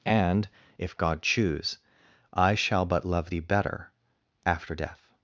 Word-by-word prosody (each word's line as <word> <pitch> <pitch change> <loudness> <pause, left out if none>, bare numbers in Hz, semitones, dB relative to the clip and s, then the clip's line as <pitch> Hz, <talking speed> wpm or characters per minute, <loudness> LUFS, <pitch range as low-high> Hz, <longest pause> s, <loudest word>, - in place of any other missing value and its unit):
and, 105 -1 +3 0.3
if - - -7
God 80 -1 0
choose, 90 -10 +1 0.5
I 95 +3 +5
shall 95 -3 +3
but 90 +1 0
love 85 0 -1
thee 85 -2 -3
better 100 +5 -1 0.5
after - - 0
death. - - -8
90 Hz, 140 wpm, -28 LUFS, 85-100 Hz, 0.5 s, I